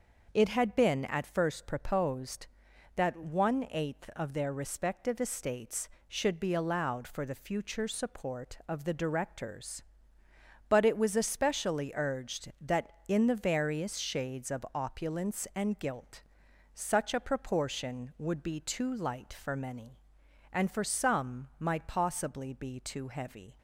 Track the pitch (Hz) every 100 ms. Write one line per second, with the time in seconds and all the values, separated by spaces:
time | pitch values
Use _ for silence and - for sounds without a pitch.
0 | - - - 214 214 247 240 - 226 135
1 | 135 147 - - 165 - - 147 - 190
2 | 165 127 131 - - - - - - -
3 | 180 165 160 170 202 262 254 160 147 135
4 | - - 151 143 143 139 143 - 175 196
5 | 247 233 247 - 139 123 113 - - -
6 | - - 208 165 190 170 165 175 147 123
7 | 120 - 139 131 - 202 202 - 220 -
8 | 247 - 135 123 127 - - 160 147 156
9 | 165 160 196 - 113 95 - - - -
10 | - - - - - - - 214 220 208
11 | 220 214 220 - 277 285 196 151 143 -
12 | 147 131 123 - - - 147 170 - -
13 | - 208 233 233 185 156 151 151 185 -
14 | - 147 127 131 123 135 - 147 131 -
15 | 160 165 190 - - 190 202 208 147 123
16 | - - - - - - - - - 214
17 | 220 247 - 180 - 180 139 - 127 123
18 | 123 - 151 160 160 156 - - 254 247
19 | 156 123 - - - 139 131 123 120 131
20 | _ - - - - 180 190 - 202 -
21 | 262 190 127 123 135 - 165 160 - 180
22 | 175 - 147 135 131 127 135 127 - 139
23 | 131 131 123 110 95 -